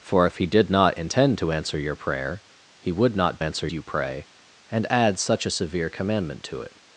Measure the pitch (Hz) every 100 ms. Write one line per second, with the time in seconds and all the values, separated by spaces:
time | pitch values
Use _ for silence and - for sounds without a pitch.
0 | - - 87 - 90 107 92 98 92 -
1 | 82 - 139 107 82 78 78 78 73 71
2 | - 69 67 90 _ - _ _ - 87
3 | 123 101 87 - 78 - 78 80 - 78
4 | 67 67 - - - _ - 110 104 123
5 | 113 92 - 110 101 - 85 87 82 -
6 | 98 107 80 67 - 65 57 - _